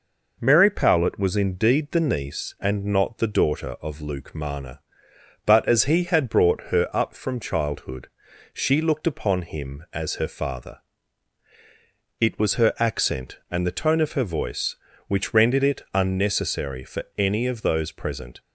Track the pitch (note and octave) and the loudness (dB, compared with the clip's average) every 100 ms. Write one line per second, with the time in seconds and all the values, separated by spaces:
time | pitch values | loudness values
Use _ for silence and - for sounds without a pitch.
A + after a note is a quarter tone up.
0 | _ _ _ _ A#2+ D3+ G3+ - B2+ F2 | _ _ _ _ 4 6 4 4 4 4
1 | F2 - F#2+ G2+ G2 F2+ A2 C#3 D3+ E3+ | 2 0 -2 0 -2 2 2 2 0 0
2 | D#3 D#2 C#2 - - - G2+ G#2 G2+ G2 | 0 0 -4 -8 -12 -6 -2 -2 0 2
3 | F#2+ - A2+ G2+ D#2+ D2 C2+ B1 D#2 D2+ | 0 0 0 2 2 2 -6 -6 -8 -6
4 | D2+ C#2+ - D#2 D2+ C#2+ C2 C2 _ _ | -6 -6 -6 -6 -4 -4 -8 -12 _ _
5 | _ _ - _ - G#2+ - A#2 - E3+ | _ _ -20 _ 4 4 4 0 2 0
6 | F3 E3 C3 G#2+ F2 E2+ - F2+ F2 A2 | 2 -2 2 4 4 2 0 0 0 -2
7 | A#2+ - C#3 B2+ - E2+ D2 D2 - B1+ | -4 -4 -6 -6 -4 -2 -2 -4 -8 -10
8 | - _ _ - - - - C#3+ D#3+ D3+ | -12 _ _ -20 -18 -8 0 2 2 0
9 | D#3+ - G#2+ F#2 F2 D#2 C2+ C#2+ - - | -2 -2 0 0 -2 -8 -8 -10 -8 -6
10 | D#2+ - - - D2 B1+ A#1+ G#1+ _ _ | -6 -4 -6 -4 -6 -6 -10 -18 _ _
11 | _ _ _ _ _ _ - _ _ _ | _ _ _ _ _ _ -20 _ _ _
12 | _ _ A2+ - G#2+ - A2+ - A#2 - | _ _ -2 2 -2 2 2 2 -2 0
13 | - C2+ B1+ - _ F2+ F2+ - D#3 D#3+ | -4 -4 -6 -16 _ -2 -2 0 0 2
14 | D#3 C#3+ G2+ D#2+ B1+ - - - _ _ | 0 -2 -2 -2 -4 -4 -8 -8 _ _
15 | _ G2 - A2 A2+ C3+ C#3 C#3+ - G2 | _ -2 2 2 4 4 0 -2 -4 0
16 | F#2 F#2+ G2+ - F2+ - C#2+ C2 B1+ - | 0 2 0 -2 -4 -4 -4 -6 -6 -8
17 | - - G2 G#2+ B2 A#2 F2 D#2+ D#2 - | -8 -2 0 0 -2 -2 0 0 -2 -6
18 | D#2 C#2+ B1 - _ | -6 -6 -10 -14 _